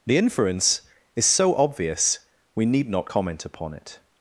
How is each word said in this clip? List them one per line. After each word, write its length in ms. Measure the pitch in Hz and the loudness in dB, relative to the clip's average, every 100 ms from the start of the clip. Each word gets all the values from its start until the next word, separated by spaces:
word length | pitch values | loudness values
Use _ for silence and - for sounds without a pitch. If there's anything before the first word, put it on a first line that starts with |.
The 120 | - 143 | 2 2
inference 640 | 233 - 98 92 - - - _ _ | 2 2 0 2 0 -2 -6 _ _
is 100 | - | -2
so 300 | - - 185 | 2 4 2
obvious 640 | 170 147 139 85 80 - - _ _ _ | 4 2 0 -4 0 -2 -2 _ _ _
we 100 | - | -2
need 240 | 113 135 131 | 0 2 0
not 220 | 95 - | -2 0
comment 380 | 104 92 82 | -2 -2 -6
upon 280 | - - 80 | -12 -10 -12
it. 260 | 76 - - _ _ | -12 -18 -20 _ _